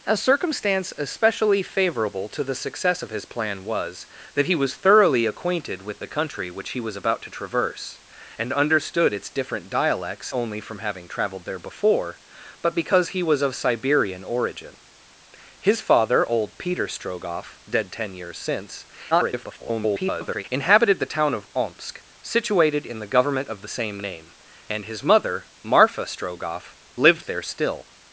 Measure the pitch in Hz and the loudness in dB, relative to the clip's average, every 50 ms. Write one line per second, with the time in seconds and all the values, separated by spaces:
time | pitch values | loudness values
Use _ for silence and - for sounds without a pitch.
0 | - - 233 196 - 254 269 277 - 320 294 - - 202 196 190 180 - - - | 2 2 0 4 6 4 4 4 4 -2 -2 0 0 0 0 0 -2 -4 -6 -6
1 | 147 - - - 226 226 220 - 220 214 196 202 190 - - 190 190 180 147 120 | -6 -6 -2 4 4 4 4 4 4 4 4 2 2 0 0 2 2 2 2 0
2 | 110 101 101 95 98 107 - - 135 131 131 - - 139 - - - 180 180 - | 0 0 0 -4 -6 -4 -4 -4 -4 -2 -4 -4 -4 -6 -6 0 0 0 0 0
3 | - 101 110 104 - - - 120 110 107 101 95 92 104 110 101 87 87 90 - | -4 -6 -6 -8 -8 -6 -4 -4 -2 -2 -4 -6 -4 -2 -2 -2 -2 -4 -8 -12
4 | - - - - - - - 143 143 151 185 147 139 131 - - - 190 208 214 | -18 -18 -18 -20 -20 -4 -2 0 2 2 2 2 2 -2 -2 2 4 6 8 8
5 | 202 165 135 120 113 107 104 - - 180 180 170 - - 95 92 92 104 101 - | 8 6 6 4 2 2 0 -2 -2 -2 -2 -2 -4 -6 -8 -8 -6 -10 -8 -8
6 | - - - 147 160 151 - - 92 90 87 95 98 - - 127 117 113 98 98 | -8 -6 -4 -4 -4 -4 -4 -6 -8 -6 -6 -8 -10 -6 -6 -4 -4 -4 -6 -2
7 | 90 113 113 - - 104 - - 101 92 104 123 110 85 - - - - - - | 0 0 0 0 -4 -14 -10 -10 -8 -2 0 0 0 0 -4 -8 -12 -14 -14 -16
8 | - - - - - - - - 117 120 127 139 147 151 156 156 - - - 170 | -20 -20 -20 -20 -20 -16 -8 -6 -4 -2 2 0 2 4 2 0 0 0 0 2
9 | 170 139 104 98 - - - - - - 117 107 85 98 120 127 151 156 123 92 | 2 2 2 0 -6 -4 -4 -4 -2 -2 -4 -6 -6 -4 -2 0 0 0 0 -2
10 | 90 87 101 - - - 139 127 120 113 104 107 110 - 110 95 107 107 98 92 | -2 -6 -8 -8 -8 -4 -2 -2 -2 -2 -4 -8 -8 -10 -10 -6 -4 -6 -6 -6
11 | 87 87 - - 107 98 95 92 87 104 95 92 - 95 - - - 214 202 120 | -10 -10 -4 -2 -2 -2 -4 -8 -8 -8 -8 -8 -8 -12 -8 0 2 4 4 4
12 | 90 87 87 - - - - - - - - - - 170 160 170 - - - 185 | 0 -4 -8 -12 -20 -20 -20 -20 -20 -20 -16 -2 -2 0 0 0 0 4 4 4
13 | 175 - - 185 175 160 151 131 143 135 123 - - 131 120 113 117 135 147 143 | 4 2 -2 -2 2 2 4 4 2 0 -2 0 0 0 0 2 2 2 4 4
14 | 117 98 92 92 95 92 117 123 120 95 80 - 80 73 69 - - - - - | 2 0 -2 -8 -6 -4 -2 0 0 -2 -4 -8 -14 -14 -16 -18 -20 -20 -20 -20
15 | - - - - - - - - - - - - - 202 226 220 - - 151 117 | -20 -20 -20 -20 -20 -20 -20 -20 -20 -20 -20 0 2 2 2 2 4 4 4 4
16 | 113 107 123 147 190 - 117 117 107 101 - - - 175 180 131 104 95 - - | 6 4 4 2 4 2 2 0 0 -2 -6 -6 -4 -2 -2 -2 -2 -4 -6 -8
17 | - 98 92 90 90 87 85 90 101 - - - - - 117 113 104 90 - - | -6 -6 -6 -6 -6 -6 -6 -6 -8 -10 -18 -20 -10 -2 -2 -2 0 -2 -6 -8
18 | 110 101 92 90 90 87 85 - - - 143 104 98 104 - - - - - - | -8 -6 -6 -10 -10 -12 -12 -8 -4 -4 -4 -4 -6 -10 -14 -18 -18 -20 -20 -20
19 | - - 160 170 117 101 120 120 - 104 - - - - 113 113 104 110 101 98 | -4 0 2 2 2 2 -2 -4 -6 -10 -14 -10 -4 -4 -2 0 2 0 0 2
20 | 95 95 90 85 - - 92 104 95 - 123 139 131 165 202 220 - 196 196 - | 0 -2 -2 -2 -2 -4 -4 -6 -4 -4 -4 -2 2 4 4 4 4 2 2 2
21 | 139 - - 156 151 147 127 107 - - - 131 117 90 87 - - - - - | 0 -2 0 0 0 0 0 -2 -6 -6 -2 -2 -2 -2 -4 -12 -14 -14 -14 -16
22 | - - - - - - - 233 226 - 220 180 160 156 147 147 147 117 117 110 | -20 -20 -20 -18 -14 0 0 0 2 4 4 4 4 4 4 0 -4 -4 -8 -8
23 | 107 104 123 127 127 143 139 135 139 - 113 95 101 101 - - 113 107 101 101 | -6 4 4 4 4 4 0 -2 -4 -4 -8 -10 -8 -10 -6 -4 -4 -4 -4 -6
24 | 101 98 90 82 80 80 - - - - - - - - 107 107 98 104 113 104 | -6 -8 -8 -10 -16 -20 -20 -20 -20 -20 -20 -20 -8 -6 -6 -6 -6 -8 -10 -2
25 | 127 151 208 214 - 101 90 95 - - - - - 107 123 151 214 214 - - | 4 4 4 4 4 0 -4 -4 -8 -12 -20 -14 -2 4 8 8 8 6 4 -6
26 | 95 - - - 101 90 90 87 87 82 82 - - - - - - - - 120 | -6 -6 -6 -6 -6 -6 -4 -4 -6 -6 -6 -6 -10 -14 -20 -20 -20 -14 -2 4
27 | 131 165 170 - - - 90 90 - - - - 156 127 85 69 62 - - - | 4 4 4 4 -4 -6 -6 -4 -6 -8 -4 -4 -2 -2 -2 -6 -10 -18 -20 -20
28 | - - | -20 -20